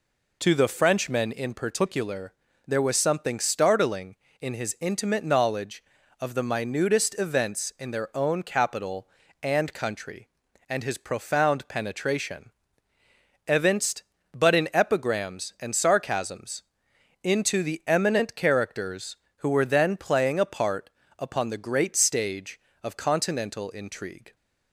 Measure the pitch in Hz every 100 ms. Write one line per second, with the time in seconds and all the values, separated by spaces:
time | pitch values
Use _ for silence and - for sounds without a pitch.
0 | _ _ _ _ 175 151 127 - 165 196
1 | - 123 113 127 127 120 117 - 190 135
2 | 104 98 95 _ _ _ - 135 135 127
3 | 156 151 131 120 - - 160 214 147 98
4 | 92 - _ _ 135 117 117 - 175 202
5 | 208 214 156 139 117 107 101 - _ _
6 | _ _ 127 123 123 117 117 139 190 214
7 | - - 185 143 110 101 - _ 131 113
8 | 110 135 143 175 - 131 120 107 95 95
9 | _ _ _ _ 139 147 156 - 113 104
10 | - - - _ _ _ _ 131 123 123
11 | - 120 - 147 151 139 - 117 107 -
12 | 139 139 - 85 - _ _ _ _ _
13 | _ _ _ _ - 151 170 202 - -
14 | _ _ _ 123 160 170 160 160 202 190
15 | 120 110 95 92 - _ 120 113 165 202
16 | - 101 95 90 - - _ _ _ _
17 | _ _ 180 208 202 196 156 160 - 165
18 | 208 214 226 - 170 135 113 - 95 92
19 | - - _ _ 143 139 135 139 165 196
20 | - 139 131 160 196 - 107 98 _ _
21 | _ _ 131 135 117 107 113 131 185 -
22 | - 127 104 98 95 - _ _ 117 -
23 | 147 160 175 143 107 107 101 101 101 -
24 | 92 - - _ _ _ _